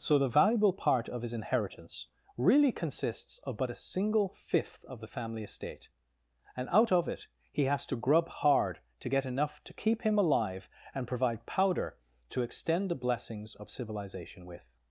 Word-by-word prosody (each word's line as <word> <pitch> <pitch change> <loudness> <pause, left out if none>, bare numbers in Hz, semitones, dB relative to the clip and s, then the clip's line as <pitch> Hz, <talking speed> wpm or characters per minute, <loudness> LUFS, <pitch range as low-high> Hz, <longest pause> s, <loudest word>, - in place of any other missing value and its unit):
So 150 - +4
the 140 -2 0
valuable 210 +4 +6
part 125 -9 +1
of 125 - -5
his 120 -1 -4
inheritance 115 -2 -3 0.3
really 285 -1 +6
consists - - -2
of - - -4
but - - -1
a - - -5
single 205 0 +1
fifth 170 - -2
of 130 -3 -10
the 110 0 -12
family 115 -1 -4
estate; 105 - -6 0.7
and 125 0 -3
out 220 +4 +6
of 175 -2 +4
it - - -5 0.2
he 145 - +1
has 140 +1 +1
to - - -2
grub 150 +8 +3
hard 145 -3 +2 0.2
to - - -4
get 135 0 +1
enough 150 +4 -2
to - - -12
keep 225 +1 +1
him 215 -2 +2
alive 110 - +2 0.3
and 130 -3 -3
provide 125 -3 -1
powder 190 -1 0 0.3
to - - 0
extend 165 +10 0
the 135 -7 -3
blessings 110 -3 -2
of 105 - -12
civilization 100 -6 -5
with. 75 -9 -14
135 Hz, 175 wpm, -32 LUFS, 115-180 Hz, 0.7 s, valuable